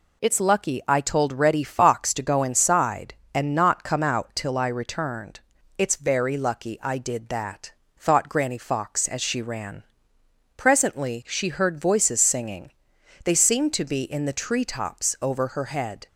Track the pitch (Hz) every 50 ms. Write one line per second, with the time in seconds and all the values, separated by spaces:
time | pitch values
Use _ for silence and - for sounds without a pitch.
0 | _ _ _ _ - 226 - - 190 185 202 208 - 165 131 - - - 143 143
1 | 143 - - 156 147 139 131 127 147 151 156 151 139 - - - 175 165 123 -
2 | - - - - 131 147 143 139 135 127 123 - - - 175 175 139 117 101 92
3 | 92 - - _ _ _ - 143 139 147 143 160 175 180 - - - - 165 147
4 | 156 147 127 113 - - _ - - 139 131 131 127 127 120 123 120 - - -
5 | 160 139 120 113 104 101 - - _ _ _ _ _ _ _ - 190 - - -
6 | 143 147 135 127 123 131 143 139 135 123 113 _ - 117 107 - - 135 131 135
7 | 123 127 120 113 113 117 127 113 107 101 92 - - - _ _ _ _ _ _
8 | - - 156 139 - - - 156 139 127 123 117 - - 131 110 104 - _ -
9 | - - - 127 - - - 123 113 117 117 110 107 101 104 104 - _ _ _
10 | _ _ _ _ _ _ _ _ _ _ _ - - 262 277 277 - - - 135
11 | 143 127 117 117 - - - - 202 180 139 180 190 185 170 147 156 175 202 220
12 | - - 120 117 - - - 127 117 110 98 90 - - _ _ _ _ _ _
13 | _ _ - - - 175 170 165 - - 233 254 294 302 302 - 147 139 143 135
14 | 127 - 147 147 147 143 135 - - - 233 247 254 - - 135 107 87 - _
15 | - - - _ 127 135 131 131 131 127 - 147 135 113 143 147 123 110 98 -
16 | - _ _